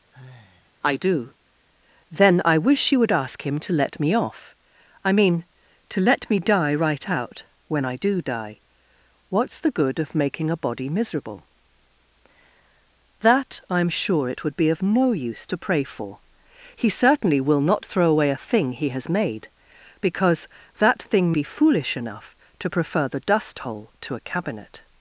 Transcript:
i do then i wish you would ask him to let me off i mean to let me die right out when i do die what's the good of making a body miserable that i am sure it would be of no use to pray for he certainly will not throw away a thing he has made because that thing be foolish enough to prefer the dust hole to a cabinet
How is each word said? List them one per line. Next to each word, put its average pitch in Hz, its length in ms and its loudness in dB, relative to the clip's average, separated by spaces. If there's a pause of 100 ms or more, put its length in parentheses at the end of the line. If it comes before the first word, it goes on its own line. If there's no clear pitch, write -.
(840)
i 143 120 0
do 156 380 -2 (760)
then 180 340 6
i 160 140 4
wish 254 340 2
you 262 80 4
would 220 120 2
ask 139 340 -2
him 143 140 -2
to - 120 -4
let 147 280 0
me 156 140 2
off - 420 -4 (480)
i 190 80 2
mean 185 340 2 (420)
to - 120 -2
let - 300 2
me 208 80 2
die 175 380 2
right 156 340 -2
out 131 320 -4 (240)
when 147 180 -2
i 127 120 -4
do 196 260 -2
die 110 380 -8 (680)
what's - 280 -2
the 302 140 -2
good 135 260 0
of 156 160 -4
making 156 340 -2
a 165 80 -2
body 131 320 -4
miserable 147 600 -6 (1700)
that 254 500 2
i 180 120 0
am 175 80 2
sure 160 400 0
it - 160 -8
would 147 120 -4
be 160 120 2
of 160 120 0
no 233 300 2
use 127 380 -4
to 175 100 -4
pray 160 240 -2
for 101 380 -10 (560)
he - 120 0
certainly 190 520 4
will 143 220 2
not 165 220 0
throw 175 240 2
away 151 220 4
a 135 160 -6
thing 147 280 0
he 139 160 -4
has 127 180 -6
made 160 400 -4 (520)
because 175 460 0 (320)
that 220 240 2
thing 180 300 2
be 156 120 0
foolish 240 540 2
enough 113 400 -10 (240)
to 175 100 -4
prefer 156 380 0
the - 180 -6
dust 208 320 0
hole 110 320 -10 (120)
to - 120 -6
a 113 60 -8
cabinet 123 600 -8 (180)